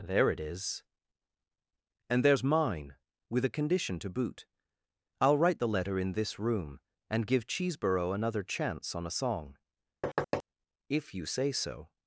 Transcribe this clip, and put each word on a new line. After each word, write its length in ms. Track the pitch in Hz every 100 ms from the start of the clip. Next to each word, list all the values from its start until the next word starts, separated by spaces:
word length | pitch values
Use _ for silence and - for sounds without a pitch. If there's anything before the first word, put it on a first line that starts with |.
"There 280 | 90 95 127
it 80 | 80
is." 440 | 76 90 - - _ _ _ _ _ _ _ _ _ _ _ _ _
"And 160 | 123
there's 180 | 143 139
mine, 520 | 131 156 139 82 71 - _ _ _
with 160 | 120
a 40 | 120
condition 500 | - 147 180 - 87
to 100 | 101
boot. 380 | 101 120 - - _ _ _ _ _ _ _
I'll 180 | 135 147
write 220 | 170 -
the 80 | 120
letter 320 | 104 92 95
in 140 | 95
this 260 | 92 110 -
room, 400 | 110 110 76 69 _ _ _
and 180 | 113 110
give 180 | 127
Cheeseborough 680 | - - 180 - 98 92 87
another 300 | 98 113 107
chance 520 | 92 - 143 78 -
on 100 | 85
a 60 | 85
song, 460 | - 127 95 73 69 _ _ _ _ - - - - - _ _ _ _
if 260 | 147 -
you 120 | 95 78
say 260 | - 139
so." 380 | 131 78 60 78 _